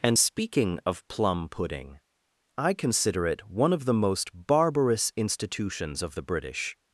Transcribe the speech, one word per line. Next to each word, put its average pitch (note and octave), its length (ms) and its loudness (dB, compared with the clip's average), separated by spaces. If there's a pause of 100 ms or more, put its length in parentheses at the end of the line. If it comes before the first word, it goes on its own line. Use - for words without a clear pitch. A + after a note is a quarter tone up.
And A#2 140 4
speaking B2 680 2
of F2+ 240 -2
plum F2+ 400 0
pudding, C#2 500 -8 (560)
I E3+ 200 0
consider G#2 500 0
it E2 240 -2
one B2 240 2
of D3 120 -2
the B2 100 4
most G2+ 400 2
barbarous C#3 840 2
institutions G2 840 -4
of D#2+ 140 -6
the D#2+ 80 -6
British. C#2+ 540 -4 (160)